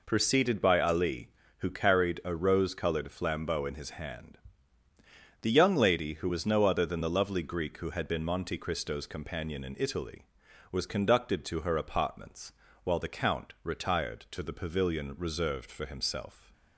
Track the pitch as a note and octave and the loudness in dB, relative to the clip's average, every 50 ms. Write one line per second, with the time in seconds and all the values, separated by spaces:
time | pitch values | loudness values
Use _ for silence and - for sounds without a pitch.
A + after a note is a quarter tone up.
0 | _ - A2+ G#2+ - - - C3+ B2+ B2 A2+ F#2 - F#2+ F2+ F2 D2+ E2+ E2+ F2 | _ 0 0 2 2 4 2 2 4 2 0 4 6 6 6 6 6 4 4 2
1 | F2+ E2 C2+ A#1+ A1+ - _ _ _ _ _ _ - F#2 - - - G2+ F#2+ F#2 | 2 0 0 -4 -10 -16 _ _ _ _ _ _ -6 -6 -4 2 4 6 6 6
2 | F2+ F2 E2+ - - F2+ F2 E2 F2 F#2+ F#2+ G2 F#2+ F2+ - - - F2 D#2+ D2+ | 4 2 -2 -4 -4 -6 -4 0 4 4 6 6 4 2 -2 -2 -2 0 0 0
3 | C#2+ C#2+ - - F2 E2 D#2 D#2 D#2+ D#2 D#2+ D2+ C#2+ C#2+ D#2 D2+ C#2+ - - - | -4 -6 -8 -4 -2 -2 -2 -2 -2 -2 -2 -2 -2 -4 -6 -8 -12 -12 -12 -10
4 | D#2+ C#2+ B1 - - - - _ _ - _ _ _ _ _ _ _ _ _ _ | -10 -10 -10 -12 -16 -20 -20 _ _ -20 _ _ _ _ _ _ _ _ _ _
5 | _ - - - - - _ _ - A2+ A#2 C#3+ E3+ G3+ G3 D3+ A2+ G2 F2 D#2 | _ -20 -20 -20 -20 -20 _ _ -2 4 6 8 8 8 6 6 6 6 6 4
6 | D#2+ D2+ D2+ - - F2+ F2 E2 - G#2+ G#2+ G#2+ G#2 G2 F2+ F2 F2 D#2+ F2+ E2 | 0 -6 -6 -4 -2 -2 -2 0 0 2 4 6 6 6 6 4 2 2 0 -2
7 | D#2+ E2 E2+ F#2+ G2+ G2 G2 F2+ D#2 - - F2 D#2 D2 - - E2+ D#2+ D#2+ F2 | 0 0 2 2 0 0 0 -4 -4 -2 -4 -4 -4 -4 -6 -6 -8 -6 -4 -6
8 | D#2+ D2+ E2+ D#2+ D#2+ E2 F2 F#2 F2+ - F#2+ D#2+ - - E2 - - - D2+ D2 | -4 -2 -4 -2 -2 -2 -2 -2 -2 -4 -6 -6 -4 -6 -6 -4 -4 -4 -6 -6
9 | C#2+ - - D#2 D2 - F#2 E2 D#2 D#2+ D2+ C#2 C2+ C2 C2+ - C3+ C3 - F2 | -6 -8 -10 -10 -8 -6 -6 -6 -6 -6 -6 -6 -8 -10 -6 -6 -6 -4 -4 -6
10 | C2+ - - - - _ _ _ _ _ - - - - - F#2 F2 - - G2+ | -6 -6 -12 -18 -20 _ _ _ _ _ -20 -20 -16 -6 -4 -4 -4 -2 -2 0
11 | G2+ F#2+ A#2+ B2 - - G2+ E2 - - F2 D#2+ D2+ F2 E2 D2+ C#2+ - - E2+ | 4 4 4 4 4 -2 -4 -4 -2 -6 -6 -4 -2 0 -2 -2 -2 -2 -2 0
12 | D2+ C2+ - - - - - - - - _ _ _ - - _ _ F2+ F2 D#2+ | -2 -2 -4 -10 -18 -18 -16 -18 -18 -18 _ _ _ -20 -20 _ _ -2 -2 0
13 | - D#2+ - - - A2 E2 B1 - - - _ _ E2 D2+ - - F#2+ F2+ E2+ | -2 -6 -8 -2 -2 -2 -2 -2 -6 -14 -20 _ _ -6 -6 -4 -2 0 0 0
14 | D2 A1+ A1 - - _ - - D#2+ D#2+ D2+ - F#2+ E2 D#2+ F#2+ F#2+ F2 E2 D2+ | 0 -4 -8 -12 -16 _ -10 -8 -8 -8 -8 -6 -8 -2 0 2 2 2 0 -2
15 | C#2+ C#2 C2+ D#2 F2 E2 D2+ E2 E2+ D2+ C#2 C2 B1 - - - D2 C#2 C#2+ C2 | -4 -6 -8 -6 -6 -4 -2 -2 -2 -2 -2 -6 -8 -14 -10 -10 -10 -8 -8 -6
16 | - - - C2+ - - - - _ - - _ _ _ _ | -6 -6 -6 -6 -10 -12 -18 -20 _ -20 -20 _ _ _ _